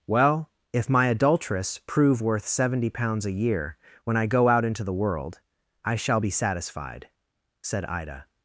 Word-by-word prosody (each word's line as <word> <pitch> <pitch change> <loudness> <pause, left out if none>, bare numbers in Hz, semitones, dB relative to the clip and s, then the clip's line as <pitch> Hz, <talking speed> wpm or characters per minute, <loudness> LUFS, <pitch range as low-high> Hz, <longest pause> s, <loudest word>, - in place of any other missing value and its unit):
'Well, 145 +8 +3 0.2
if 120 0 -1
my 125 -1 +5
adulteress 115 - +1
prove 140 -6 +3
worth 110 -1 -1
seventy 125 -2 +1
pounds 110 -3 -3
a 100 - -3
year 100 -6 -2 0.3
when 115 -1 -1
I 110 -1 +2
go 120 +2 +4
out 120 -1 +5
into 115 -1 -3
the 95 - -4
world, 90 -7 -3 0.4
I 110 +3 -1
shall 110 +1 +1
be 110 -2 -1
satisfied,' 95 -2 -4 0.5
said - - -4
Ida. - - -8
115 Hz, 165 wpm, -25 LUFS, 105-125 Hz, 0.5 s, my